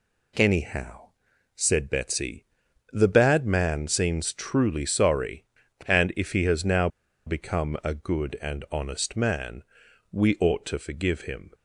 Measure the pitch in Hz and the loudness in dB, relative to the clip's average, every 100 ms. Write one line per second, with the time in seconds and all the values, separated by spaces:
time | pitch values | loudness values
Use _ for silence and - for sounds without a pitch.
0 | _ _ _ - 107 90 71 71 62 - | _ _ _ 2 4 4 0 -8 -10 -16
1 | - _ _ _ _ - - 82 69 67 | -20 _ _ _ _ -6 0 0 0 -4
2 | - - 64 - _ _ _ _ _ 107 | -4 -6 -6 -10 _ _ _ _ _ 2
3 | 104 113 127 151 120 92 87 73 73 - | 6 6 6 4 2 0 0 -2 -4 0
4 | 90 82 - - - 135 120 76 69 - | 0 0 -4 -10 -2 0 0 0 -4 2
5 | 95 71 58 - _ _ _ _ - 92 | 2 2 -2 -10 _ _ _ _ 2 4
6 | 90 - 95 98 87 80 92 92 90 _ | 4 0 -2 0 2 2 2 2 0 _
7 | _ _ - 82 - 87 76 76 80 76 | _ _ -8 -8 -2 -2 -2 -4 -4 -6
8 | - 80 73 - 76 73 - 78 69 65 | -4 -2 -2 -6 -8 -8 -6 -6 -6 -6
9 | - 113 117 76 62 60 _ _ - _ | -6 -2 -2 -2 -8 -14 _ _ -20 _
10 | _ 101 107 104 87 - - - - 73 | _ 2 2 4 2 0 -4 -8 -8 -4
11 | 92 82 - 62 50 _ | -2 -2 -8 -14 -16 _